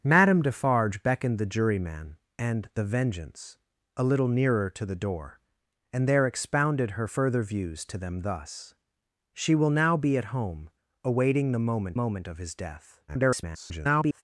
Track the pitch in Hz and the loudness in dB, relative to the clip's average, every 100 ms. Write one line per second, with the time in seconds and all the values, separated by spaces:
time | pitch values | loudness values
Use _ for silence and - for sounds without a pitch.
0 | 139 170 196 185 143 - 139 120 110 101 | 6 6 8 6 2 0 2 2 2 0
1 | 127 127 127 110 104 110 113 101 87 78 | -2 0 0 -2 -2 0 2 0 -4 -8
2 | 76 76 _ - 120 113 98 - 101 123 | -12 -16 _ -6 -4 -4 -4 -6 -2 0
3 | 127 90 76 - - - _ _ _ - | -2 -4 -10 -16 -20 -20 _ _ _ -2
4 | 127 139 127 120 135 113 95 - 101 92 | 0 2 2 2 2 2 0 -4 -6 -4
5 | 104 87 69 - _ _ _ _ _ 127 | -4 -4 -8 -18 _ _ _ _ _ -2
6 | 131 139 131 - - 147 147 143 117 101 | 2 4 2 -2 -2 0 2 2 -2 -2
7 | 113 - 135 123 104 104 90 80 - 90 | -4 0 2 2 0 -2 -4 -8 -10 -8
8 | 92 90 95 87 73 - - _ _ _ | -6 -4 -4 -6 -8 -16 -18 _ _ _
9 | _ _ _ - - 156 151 147 160 165 | _ _ _ -6 0 2 4 4 2 2
10 | 143 135 101 127 104 78 76 _ _ _ | 2 0 -2 -4 -4 -6 -14 _ _ _
11 | 127 120 131 135 139 120 117 113 95 87 | -2 2 2 2 2 0 0 0 -2 -2
12 | 120 101 87 82 85 - 85 73 - _ | -2 -4 -8 -10 -10 -8 -12 -12 -20 _
13 | - 76 131 123 85 78 - 85 78 147 | -8 0 2 2 -4 -10 -12 -4 0 2
14 | 156 - | 0 -2